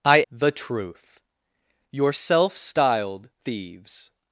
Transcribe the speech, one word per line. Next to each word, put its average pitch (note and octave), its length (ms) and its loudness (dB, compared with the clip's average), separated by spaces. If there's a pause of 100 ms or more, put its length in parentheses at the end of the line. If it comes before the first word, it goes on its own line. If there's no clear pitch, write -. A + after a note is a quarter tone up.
I D3 260 6
the C#3 220 0
truth! - 680 -10 (720)
Your C#3 220 0
self F3 440 2
styled A2 720 0 (160)
thieves! F#2+ 680 -10 (200)